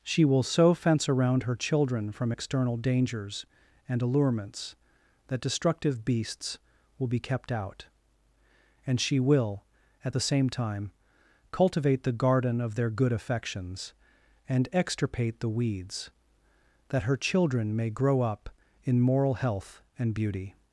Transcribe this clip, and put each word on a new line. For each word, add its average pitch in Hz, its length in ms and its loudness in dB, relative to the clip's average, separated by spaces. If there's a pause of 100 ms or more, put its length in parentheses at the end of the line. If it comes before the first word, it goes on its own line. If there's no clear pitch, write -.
She - 220 4
will 135 180 4
so 170 300 6
fence 160 340 2
around 127 360 2
her 120 120 -2
children 123 560 0
from 117 200 -2
external 123 480 -2
dangers 120 680 -2 (420)
and 123 140 -2
allurements, 120 720 -2 (540)
that 127 120 -4
destructive 139 640 -2
beasts - 540 -4 (400)
will 131 80 -4
be 120 120 -2
kept - 320 -6
out; 104 360 -6 (1000)
and 127 140 0
she 139 180 0
will, 127 460 2 (400)
at 127 100 -4
the 127 80 -2
same 135 300 2
time 104 420 -4 (600)
cultivate 143 500 2
the 131 100 0
garden 123 480 2
of 117 140 -4
their 120 160 0
good 120 220 2
affections, 101 800 -6 (560)
and 127 240 2
extirpate 127 680 -2
the 117 100 -2
weeds, 107 600 -4 (800)
that 135 140 -2
her 131 120 2
children 127 600 0
may 113 160 0
grow 135 300 2
up 110 280 -2 (360)
in 123 140 4
moral 131 360 4
health - 480 -4 (160)
and 113 160 -2
beauty. 98 400 -4 (160)